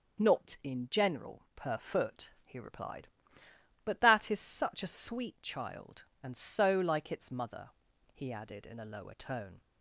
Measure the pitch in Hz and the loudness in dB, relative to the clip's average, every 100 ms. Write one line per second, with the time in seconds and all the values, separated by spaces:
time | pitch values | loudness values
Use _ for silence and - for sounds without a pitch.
0 | _ - 208 170 - - 143 127 123 - | _ 4 6 6 4 0 0 -4 0 4
1 | 202 139 113 110 _ - 139 110 - 190 | 4 2 -8 -14 _ -8 -4 -4 0 0
2 | 113 - - - _ 127 - - - - | 0 -4 -14 -14 _ -12 -12 -10 -8 -8
3 | - _ _ - - - _ _ - 196 | -14 _ _ -20 -20 -20 _ _ -6 6
4 | 240 214 - 208 - - 285 - 185 - | 8 8 4 -2 0 0 -2 -2 -4 -4
5 | - 233 233 - - 147 110 92 - - | -4 -4 -6 -8 -10 -6 -8 -8 -14 -20
6 | - _ 127 123 - - 196 190 175 156 | -20 _ -10 -8 -4 4 6 6 2 0
7 | - 165 - 127 120 - 98 _ _ _ | -2 -6 -4 -4 -4 -6 -14 _ _ _
8 | _ - 131 110 113 104 - 117 110 104 | _ -8 -6 -6 -8 -12 -12 -12 -10 -10
9 | 98 98 - 127 98 90 _ _ | -12 -12 -6 -6 -6 -14 _ _